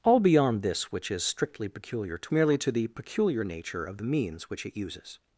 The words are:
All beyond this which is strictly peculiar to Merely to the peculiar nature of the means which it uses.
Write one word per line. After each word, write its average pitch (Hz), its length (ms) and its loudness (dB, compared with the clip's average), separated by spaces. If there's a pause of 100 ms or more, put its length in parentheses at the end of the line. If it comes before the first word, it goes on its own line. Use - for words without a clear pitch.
All 240 160 8
beyond 143 440 6
this 92 280 -2
which 95 200 -6
is 90 120 -2
strictly - 440 -4
peculiar 101 520 -8
to - 140 -4
Merely 156 260 4
to 135 140 0
the 113 160 0
peculiar 160 560 -2
nature 82 420 -6
of 95 140 -10
the 104 80 -8
means 117 380 -2
which - 200 -10
it - 100 -10
uses. - 460 -10 (180)